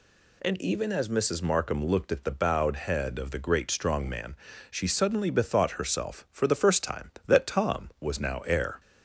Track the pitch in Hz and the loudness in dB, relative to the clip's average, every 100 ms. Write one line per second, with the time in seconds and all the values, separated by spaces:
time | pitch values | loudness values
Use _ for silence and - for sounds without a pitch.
0 | _ _ _ _ - 190 175 208 214 185 | _ _ _ _ -4 -2 -2 0 0 -2
1 | 110 113 107 82 87 80 80 76 78 92 | 0 0 0 -2 2 0 2 -2 2 0
2 | - 69 - 69 87 80 76 71 - 80 | 0 -4 -4 0 0 2 2 0 -2 -2
3 | 67 64 67 71 76 82 - - 85 73 | -2 -4 -6 -6 0 0 0 -2 0 0
4 | 67 60 58 64 - - - - 92 - | -2 -6 -10 -14 -18 -20 -12 -4 -2 2
5 | 196 214 196 123 110 107 87 - - - | 2 2 2 2 4 4 2 0 -4 -2
6 | 62 - - - 135 139 202 190 - - | -4 -10 -20 -2 2 6 6 4 -2 -8
7 | - - - - - - 202 - - - | -10 -18 4 4 4 0 0 -2 -8 -6
8 | 73 69 67 65 - 82 60 - _ _ | -6 -4 -4 -4 0 0 0 -8 _ _